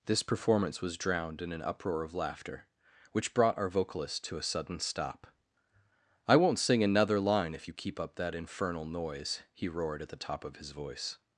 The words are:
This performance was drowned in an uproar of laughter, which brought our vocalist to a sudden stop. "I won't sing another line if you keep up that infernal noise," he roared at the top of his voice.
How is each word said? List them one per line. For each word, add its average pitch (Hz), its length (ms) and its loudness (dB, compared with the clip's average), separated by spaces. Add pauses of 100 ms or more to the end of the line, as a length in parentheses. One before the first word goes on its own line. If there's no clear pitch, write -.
This - 180 0
performance 104 580 2
was 85 160 -4
drowned 82 440 -2
in 85 100 -6
an 82 100 -6
uproar 82 420 -4
of 78 100 -8
laughter, 76 540 -6 (440)
which - 220 -2
brought 113 240 6
our 95 120 -2
vocalist 92 560 -2
to 82 120 -6
a 76 60 -6
sudden 82 360 -4
stop. - 480 -6 (1000)
"I 120 80 8
won't 156 240 6
sing 117 240 4
another 101 360 6
line 98 360 2
if - 140 -12
you 82 60 -12
keep - 260 -8
up 80 160 -6
that 87 200 -4
infernal 85 500 -4
noise," 80 580 -6 (100)
he 95 160 -6
roared 80 320 -4
at 76 80 -10
the 76 80 -12
top - 280 -8
of 71 120 -12
his 71 140 -14
voice. 69 480 -10 (180)